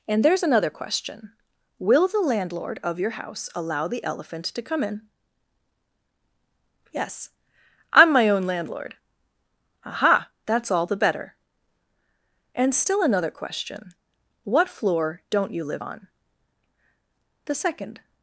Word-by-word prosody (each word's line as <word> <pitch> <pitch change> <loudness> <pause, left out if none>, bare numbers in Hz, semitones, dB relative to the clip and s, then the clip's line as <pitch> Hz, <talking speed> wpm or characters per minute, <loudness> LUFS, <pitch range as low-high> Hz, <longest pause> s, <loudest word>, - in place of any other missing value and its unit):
"And 215 +2 +1
there's 365 +4 +4
another 240 - +3
question: 210 +7 -6 0.5
will 355 +6 +5
the 420 +2 -1
landlord 195 - -3
of 175 0 -4
your 215 - -1
house 215 -2 -9
allow 160 -2 -3
the 245 +5 -6
elephant 165 0 -7
to 240 - -4
come 315 +5 -3
in?" 210 +1 -7 1.8
"Yes. - - -7 0.6
I'm 325 0 +11
my 245 -7 +5
own 200 -2 +2
landlord." 180 -2 -5 0.9
"Aha! - - +4 0.2
That's 230 0 -1
all 170 -2 +1
the 205 - -2
better. - - 0 1.2
And 255 +1 +2
still 390 +8 +2
another 185 - +1
question: 185 -4 -9 0.5
what 315 - +2
floor 170 -4 -2
don't 200 -2 -1
you 165 - -4
live 150 - -7
on?" 195 -3 -11 1.4
"The 290 - -2
second." 340 +2 -5
215 Hz, 125 wpm, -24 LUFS, 175-270 Hz, 1.8 s, I'm